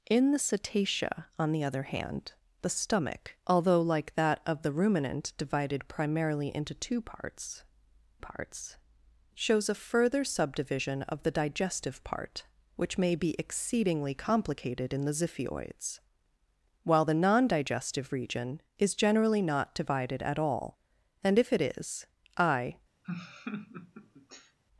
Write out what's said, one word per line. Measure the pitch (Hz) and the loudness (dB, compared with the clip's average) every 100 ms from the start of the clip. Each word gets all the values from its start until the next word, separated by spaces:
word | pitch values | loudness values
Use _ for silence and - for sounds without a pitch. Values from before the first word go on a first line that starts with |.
| - | 2
In | 226 269 | 4 6
the | 285 | 4
Cetacea, | - 202 - 208 196 - - - - - | 0 -2 -2 -2 0 -2 -4 -4 -10 -2
on | 156 | 0
the | 156 | 0
other | 143 135 | 0 -4
hand, | 135 - - - - - _ _ | -4 -6 -4 -8 -10 -20 _ _
the | 180 | -4
stomach, | - - 214 135 - - - - | -4 0 0 0 -4 -12 -10 2
although | 180 180 175 | 4 6 4
like | 170 156 147 | 4 0 0
that | - 160 147 | 0 2 2
of | - 156 | -2 -2
the | 156 | 0
Ruminant | 143 208 185 139 143 - - | 2 4 4 0 -2 -6 -8
divided | 147 147 143 139 - | -2 -2 0 -4 -6
primarily | - 151 156 160 147 143 | -4 -2 0 0 0 -2
into | - 147 | -4 -6
two | 151 - 240 | -8 -4 -4
parts | - - - - - - - _ _ _ _ _ | -4 -12 -12 -10 -14 -14 -18 _ _ _ _ _
parts, | - - - - - - _ _ _ _ _ | -14 -10 -10 -12 -16 -18 _ _ _ _ _
shows | - - 214 208 | -6 2 2 2
a | |
further | 202 - 233 240 277 | -4 0 2 4 2
subdivision | 262 - 156 147 135 135 139 135 | 0 0 0 0 -2 -2 0 -4
of | - 151 | -4 -2
the | 165 | 0
digestive | 156 151 - 190 - 135 - | 0 -2 0 -2 -2 -6 -8
part | - - - - - _ _ - | -6 -6 -6 -12 -14 _ _ -4
which | 175 - | -2 0
may | 180 | 2
be | 165 170 - | 2 0 -2
exceedingly | - - - 240 190 156 143 | -6 -8 -2 2 2 2 -2
complicated | 135 - 226 180 143 131 123 127 | -4 0 0 2 -4 -4 -4 -2
in | 135 | 0
the | 143 | 0
Ziphioids, | 147 170 - 123 73 - - - - _ _ _ _ _ _ _ _ | 0 -2 -2 -4 -4 -8 -10 -12 -12 _ _ _ _ _ _ _ _
while | 165 160 | 4 4
the | 156 | 6
non | 156 190 226 254 | 4 6 4 4
digestive | 170 - 120 - - 127 | 2 0 -2 -2 -6 -4
region | 135 120 - 123 147 _ _ | -4 -4 -4 -4 -8 _ _
is | 202 | 0
generally | - 214 214 220 208 | 2 4 4 4 2
not | 175 143 - | 2 0 -2
divided | - 151 135 127 131 | -4 -2 -2 -2 -4
at | - 143 | -2 0
all, | 156 117 - _ _ _ _ _ | 0 -2 -6 _ _ _ _ _
and | 190 202 | 4 4
if | 247 | 4
it | 202 | 0
is | 147 - - - - _ _ - | 0 -4 -10 -12 -14 _ _ 0
(i. | 175 131 127 - _ _ - 175 - - 220 208 - - - - - - _ - _ _ _ | 2 2 -2 -10 _ _ -12 -12 -12 -14 -10 -10 -12 -18 -18 -20 -20 -20 _ -20 _ _ _